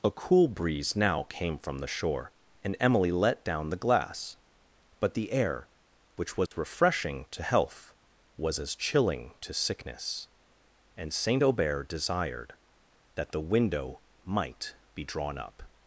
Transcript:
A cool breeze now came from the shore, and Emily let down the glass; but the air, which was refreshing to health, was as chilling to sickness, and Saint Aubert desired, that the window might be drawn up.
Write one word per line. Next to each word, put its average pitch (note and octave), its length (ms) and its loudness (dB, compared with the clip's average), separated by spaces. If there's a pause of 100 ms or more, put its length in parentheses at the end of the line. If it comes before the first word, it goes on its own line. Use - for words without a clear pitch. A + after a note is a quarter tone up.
A G#2+ 60 4
cool F3+ 400 6
breeze E2+ 480 -2
now F#2 280 2
came E2 340 -4
from C#2 220 -6
the C#2 80 -6
shore, C#2+ 440 -2 (320)
and G2 160 0
Emily G#2+ 320 6
let F#2+ 320 2
down D#2 240 -2
the F2+ 140 -4
glass; - 560 0 (600)
but G#2 160 0
the A2 160 -2
air, F2 380 0 (480)
which - 220 -4
was - 180 0
refreshing D2+ 760 0
to - 100 -10
health, - 500 0 (460)
was D#2 200 -2
as D2 180 -6
chilling E2 680 0
to - 100 -12
sickness, - 760 -6 (680)
and D#2+ 160 -8
Saint C3 320 2
Aubert D#2+ 480 2
desired, D#2 640 -4 (640)
that D#2 160 -4
the D#2 80 -2
window D#2+ 600 0 (220)
might F2+ 520 -4 (180)
be D#2 100 -8
drawn D2 320 -4
up. - 280 -12 (240)